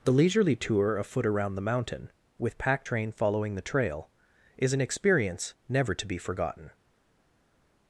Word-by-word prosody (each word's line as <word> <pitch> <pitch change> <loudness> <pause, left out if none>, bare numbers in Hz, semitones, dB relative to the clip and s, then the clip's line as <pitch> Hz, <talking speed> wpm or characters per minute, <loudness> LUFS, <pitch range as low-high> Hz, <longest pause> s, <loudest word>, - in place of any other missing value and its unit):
The 130 - +4
leisurely 170 - +6
tour 110 -2 +1
afoot 115 +4 -2
around 100 -1 0
the 95 - -5
mountain, 110 +1 -3 0.3
with - - -3
pack 135 +1 +1
train 110 -2 -2
following 105 -1 -1
the 95 - -7
trail, - - -1 0.5
is 130 +1 +1
an 135 - +2
experience 130 - +2
never 135 +1 +2
to 105 - -5
be 90 -3 -5
forgotten. - - -5
110 Hz, 150 wpm, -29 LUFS, 100-135 Hz, 0.5 s, leisurely